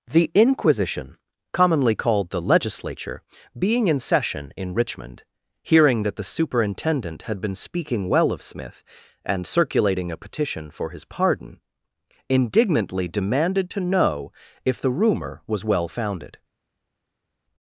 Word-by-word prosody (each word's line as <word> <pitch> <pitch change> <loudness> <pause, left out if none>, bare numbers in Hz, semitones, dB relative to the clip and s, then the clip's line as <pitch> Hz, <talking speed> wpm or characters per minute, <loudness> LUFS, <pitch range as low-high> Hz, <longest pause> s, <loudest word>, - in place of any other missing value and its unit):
The 165 0 +4
Inquisition 240 +6 +3 0.4
(commonly 160 -11 +4
called 105 -7 0
the 90 - -2
Legislature), - - -1 0.4
being 220 +4 +2
in 155 -4 +2
session 70 - 0
in 95 -2 -6
Richmond, 65 - -4 0.4
hearing 145 -9 +5
that 105 -1 -3
the 105 - -5
Superintendent 120 - -1
had 105 -4 -5
been 95 -1 -3
speaking 120 - -3
well - - +4
of - - -5
Smith, - - -6 0.4
and 90 -3 -2
circulating 100 - +1
a 80 - -6
petition 80 - -5
for - - -6
his - - -11
pardon, - - -2 0.7
indignantly 120 - +2
demanded 150 - 0
to 200 - -4
know 180 - 0 0.3
if 130 -1 -1
the 130 - +1
rumor 210 - 0
was 105 -3 -3
well 90 -6 +1
founded. 100 -4 -6
115 Hz, 130 wpm, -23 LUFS, -, 0.7 s, hearing